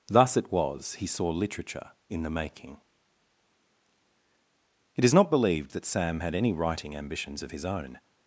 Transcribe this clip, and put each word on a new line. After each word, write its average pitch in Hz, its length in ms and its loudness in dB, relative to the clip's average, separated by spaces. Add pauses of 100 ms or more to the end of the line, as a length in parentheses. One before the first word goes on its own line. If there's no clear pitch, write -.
Thus 117 280 6
it - 160 2
was 71 440 -2
he 98 120 -6
saw 87 220 -2
literature 87 600 -6 (180)
in 82 140 -4
the 78 60 -4
making. 78 500 -8 (2250)
It 123 100 4
is 123 80 6
not 185 160 6
believed 95 460 2
that - 120 -8
Sam 82 360 -2
had 82 140 -4
any 104 200 0
writing 80 420 -4
ambitions 73 480 -10
of - 80 -12
his 78 140 -10
own. 78 340 -8 (280)